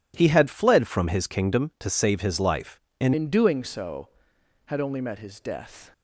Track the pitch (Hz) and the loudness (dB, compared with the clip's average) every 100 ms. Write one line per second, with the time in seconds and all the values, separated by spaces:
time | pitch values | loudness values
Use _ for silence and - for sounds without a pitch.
0 | _ - 170 160 143 - 226 202 113 - | _ 2 4 6 2 2 4 4 2 -2
1 | 85 90 - - 95 123 151 _ 101 - | 0 -2 -2 -2 0 0 -2 _ -6 0
2 | 107 98 104 85 95 73 - - _ _ | 0 0 -2 0 0 0 -6 -20 _ _
3 | 131 151 156 196 220 139 120 117 90 71 | 0 0 0 2 2 2 -6 -10 -8 -10
4 | 71 _ _ _ _ _ _ 147 139 135 | -12 _ _ _ _ _ _ -6 -4 -4
5 | 123 98 107 98 120 73 - - - _ | -6 -8 -12 -12 -10 -10 -12 -20 -20 _